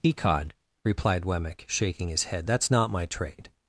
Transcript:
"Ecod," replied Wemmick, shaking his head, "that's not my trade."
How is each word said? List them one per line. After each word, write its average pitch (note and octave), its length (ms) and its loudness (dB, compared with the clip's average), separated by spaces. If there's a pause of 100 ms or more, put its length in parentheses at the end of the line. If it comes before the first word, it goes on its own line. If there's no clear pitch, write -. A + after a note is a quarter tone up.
"Ecod," D#2 480 2 (320)
replied F#2 420 2
Wemmick, E2+ 420 -4
shaking F2+ 420 -2
his D#2+ 160 -2
head, E2+ 220 -6
"that's B2 240 0
not A2+ 200 4
my F2+ 160 -2
trade." - 440 -8 (180)